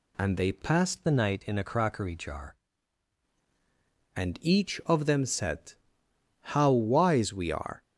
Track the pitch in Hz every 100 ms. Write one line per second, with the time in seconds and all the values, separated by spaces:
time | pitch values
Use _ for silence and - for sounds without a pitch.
0 | _ - 98 92 95 - - 165 180 -
1 | 170 139 104 98 - 101 95 117 110 -
2 | 95 85 - 71 69 _ _ _ _ _
3 | _ _ _ _ _ _ _ _ _ _
4 | _ - 92 87 160 196 190 - - 165
5 | 147 143 131 - 90 76 - - _ _
6 | _ _ _ _ - 147 143 127 110 135
7 | 180 143 104 98 85 76 - - _